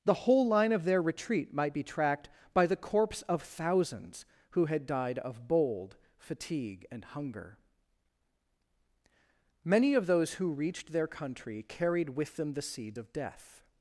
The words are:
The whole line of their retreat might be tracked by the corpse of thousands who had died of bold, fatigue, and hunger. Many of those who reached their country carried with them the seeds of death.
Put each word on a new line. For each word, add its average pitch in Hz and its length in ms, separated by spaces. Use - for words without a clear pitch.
The 202 80
whole 254 340
line 220 240
of 202 120
their 185 180
retreat 165 520
might 147 200
be 147 100
tracked 147 460
by 180 120
the 180 100
corpse 214 480
of 170 200
thousands 160 800
who 175 140
had 151 200
died 127 340
of 120 280
bold, 120 500
fatigue, 120 720
and 117 140
hunger. 107 540
Many 233 300
of 220 120
those 170 280
who 185 160
reached 151 420
their 160 160
country 117 540
carried 170 480
with 147 260
them 147 180
the 139 80
seeds 110 380
of 113 140
death. - 520